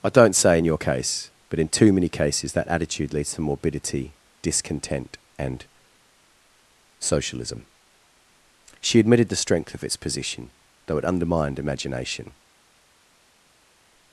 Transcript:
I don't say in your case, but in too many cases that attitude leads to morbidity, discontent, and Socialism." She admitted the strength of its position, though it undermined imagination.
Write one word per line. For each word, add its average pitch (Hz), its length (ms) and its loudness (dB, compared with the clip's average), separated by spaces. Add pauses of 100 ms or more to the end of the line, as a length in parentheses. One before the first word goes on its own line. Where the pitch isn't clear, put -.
I 110 60 0
don't 113 260 8
say 87 220 6
in 82 80 4
your 80 140 2
case, - 560 -4 (180)
but - 80 -4
in 80 100 0
too 107 240 6
many 90 160 4
cases - 440 -2
that - 160 -2
attitude 80 440 -4
leads 73 220 -4
to - 60 -10
morbidity, 73 720 -4 (280)
discontent, 73 760 -6 (200)
and 65 280 -8 (1300)
Socialism." 60 680 -4 (1120)
She - 200 4
admitted 113 280 6
the 95 80 -4
strength - 380 -2
of - 100 -10
its - 120 -6
position, 67 560 -8 (340)
though 80 120 -2
it 67 60 -2
undermined 82 540 0
imagination. 67 760 -8 (1800)